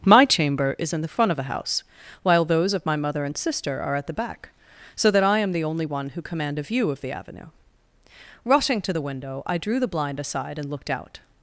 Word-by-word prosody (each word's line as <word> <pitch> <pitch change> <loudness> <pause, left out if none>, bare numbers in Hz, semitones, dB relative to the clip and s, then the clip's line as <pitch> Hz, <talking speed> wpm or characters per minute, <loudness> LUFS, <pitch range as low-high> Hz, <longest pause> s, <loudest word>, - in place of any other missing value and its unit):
My 220 +7 +11
chamber 140 - +3
is 165 -1 -2
in 160 - -1
the 160 - -3
front 225 +4 +2
of 170 - +1
the 135 - -4
house, - - -2 0.4
while 170 -3 +5
those 165 +4 +2
of 190 -6 -3
my 155 -1 +1
mother 145 -1 -2
and 145 - -6
sister 220 - -2
are 140 - -2
at 140 0 -4
the - - -7
back, 230 +2 -7 0.5
so 215 -2 +5
that 200 -1 +5
I 205 +2 +5
am 200 -3 0
the 165 -2 -1
only 160 +1 -2
one 140 -2 -5
who 170 +5 -9
command 150 -4 -5
a - - -2
view 225 - 0
of 140 0 -6
the 130 0 -6
avenue. - - -11 1.0
"Rushing 270 -3 +4
to 185 - -2
the 165 - -2
window 135 -1 -7
I 175 - -1
drew 225 +9 -1
the 250 - +1
blind 145 -5 -3
aside 140 +1 -5
and 145 -1 -7
looked 145 -2 -8
out. - - -5
160 Hz, 240 wpm, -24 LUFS, 145-195 Hz, 1.0 s, My